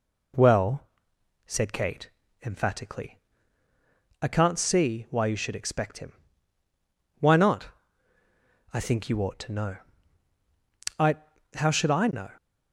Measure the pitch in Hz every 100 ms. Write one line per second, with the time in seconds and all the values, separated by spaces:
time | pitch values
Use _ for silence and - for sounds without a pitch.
0 | _ _ _ 127 127 107 95 139 _ _
1 | _ _ _ _ _ - 107 - 98 -
2 | - _ _ _ 120 98 104 - - -
3 | - _ _ _ _ _ _ _ _ _
4 | _ _ - - 170 170 - 185 139 113
5 | 117 120 110 107 - 101 - - 104 -
6 | - _ _ _ _ _ _ _ _ _
7 | _ _ 147 160 202 104 - _ _ _
8 | _ _ _ _ _ _ _ - - 113
9 | - 107 95 - - 104 104 92 _ _
10 | _ _ _ _ _ _ _ _ - -
11 | 156 156 _ _ _ - 156 151 151 147
12 | 226 117 98 - _ _ _